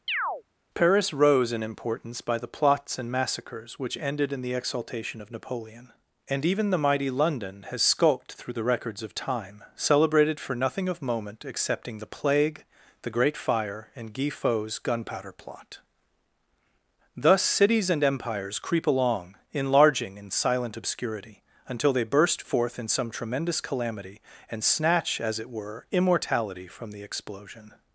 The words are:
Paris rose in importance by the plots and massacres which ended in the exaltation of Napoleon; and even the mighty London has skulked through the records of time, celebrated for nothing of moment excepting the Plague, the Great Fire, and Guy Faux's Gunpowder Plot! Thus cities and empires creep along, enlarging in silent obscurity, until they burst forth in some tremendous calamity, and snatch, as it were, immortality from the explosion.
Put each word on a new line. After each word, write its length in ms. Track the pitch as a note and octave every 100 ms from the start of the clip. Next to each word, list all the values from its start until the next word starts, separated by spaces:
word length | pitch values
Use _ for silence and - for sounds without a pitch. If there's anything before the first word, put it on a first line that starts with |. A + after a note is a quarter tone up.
| - - D#4+ C4+ - _ _
Paris 380 | - E3+ G3+ G3
rose 400 | C#3 D3 C#3 A#2+
in 100 | A2+
importance 600 | A2 A2 A#2+ A#2 A#2 A#2
by 160 | - A#2
the 100 | A#2
plots 500 | - C#3+ C#3 - -
and 120 | A#2+
massacres 680 | B2+ C3 - - A#2 A#2 -
which 200 | B2+ -
ended 340 | D3 D3 C#3
in 80 | C3+
the 140 | B2+
exaltation 640 | B2+ - B2+ - A#2 A2 A2
of 100 | G#2
Napoleon; 600 | A2+ - B2 A2 A2+ B2+ _ _ _ -
and 160 | C#3
even 260 | D#3 F#3+ G#3
the 80 | F3+
mighty 320 | C#3+ C#3+ C#3
London 520 | B2+ D#3+ C#3 G2 G2+ -
has 120 | B2
skulked 500 | - - E3 B2+ -
through 200 | - -
the 100 | A#2
records 400 | A2+ A#2+ A#2 G2+
of 100 | G#2+
time, 520 | - - B2 G2 G#2 -
celebrated 640 | - - D3 D#3 D3+ D3+ D3+
for 160 | -
nothing 320 | B2 B2+ - F#3
of 160 | E3+
moment 420 | B2+ A#2 G#2 G#2
excepting 520 | C#3+ - - A#2 - A2
the 100 | G#2+
Plague, 560 | - C#3+ D3 D3+ D3+ _ _ - _
the 100 | A#2+
Great 240 | A2+ C3+
Fire, 540 | D3 - A2+ G#2+ G#2 - -
and 160 | A2+
Guy 160 | A2 C#3+
Faux's 500 | - C3 A2+ G#2+ -
Gunpowder 540 | - A#2 A2+ G#2 F#2+
Plot! 460 | - - - - - _ _ _ _ _ _ _ _ _ _ _ _ _ -
Thus 260 | C#3 F#3+
cities 460 | - - G3+ A3+ F#3
and 120 | D#3
empires 600 | C#3+ C3+ A#2+ G#2 G2 -
creep 260 | - E3+ D3+
along, 480 | C3 B2+ G#2 F2 - _
enlarging 680 | D3 C3+ C#3 D3+ C3+ G#2+ G2
in 140 | G2+
silent 460 | - C3 B2+ A#2+ G#2+
obscurity, 680 | F2+ - A#2+ G#2+ G#2+ - _ _ -
until 240 | A#2+ D3
they 140 | B2+
burst 360 | A2 C#3 E3+ -
forth 380 | - B2+ A#2+ -
in 80 | A2+
some 240 | - A#2
tremendous 480 | - A2+ B2+ E3+ D#3+
calamity, 640 | - C3 A#2 G#2+ F#2+ G2+ - - -
and 140 | A2
snatch, 560 | - - D#3 E3+ - -
as 180 | A#2 A2
it 120 | B2+
were, 360 | A2+ G#2 A2 _
immortality 800 | F3+ F#3 F3 - B2+ G#2+ F2+ F#2
from 220 | - A2+
the 120 | G#2
explosion. 680 | G2+ - - G2 G2+ A2+ G#2+ - _